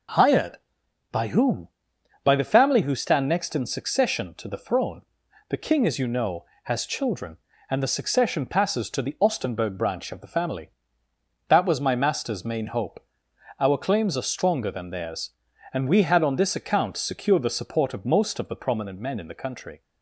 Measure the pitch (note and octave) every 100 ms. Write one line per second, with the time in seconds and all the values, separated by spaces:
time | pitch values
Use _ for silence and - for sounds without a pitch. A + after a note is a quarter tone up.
0 | - - B3+ A3+ F2+ - _ _ _ _
1 | _ - A2+ E3+ C4+ A#2 E2+ _ _ _
2 | _ _ - C#3 C3+ A3+ C#4 C4 C#3 C3+
3 | - D3+ C3+ F3 - D3 B2 - - -
4 | B3+ - F2 - - - - B3+ E3+ E2+
5 | _ _ _ _ _ - - D#4 G3+ C3+
6 | B2 B2 A2 E2+ _ _ - A#2+ - -
7 | C4 G3 F2 E2+ _ _ _ C3+ C3+ -
8 | - - A#3+ - C3 F#3 G3+ - A2 -
9 | B2+ - G#3+ - B2+ A2+ A2 F#2+ A2 F2+
10 | - G2+ - E3+ E3+ F#2 D#2 _ _ _
11 | _ _ _ _ _ E3 F#3 C#3 C#3 B2
12 | C#3+ D3 - G2+ A#2 A2+ G#2+ A#2+ G2+ -
13 | _ _ _ _ - - C#3 C#3 - G#3
14 | G#3+ C3 - - F#3 D#3 G2+ F2+ F2+ F2+
15 | E2 E2 - _ _ _ - C3 C3 G3+
16 | D#3+ F3 D3+ C3+ F#3+ - - G3+ A2 -
17 | - - - F#3 A#2+ - - - C3 G#2+
18 | A2+ F3 G#3+ - - A2+ - A2+ G2+ F#2
19 | A#2+ B2 E2 - C3 B2 F2 D2 _ _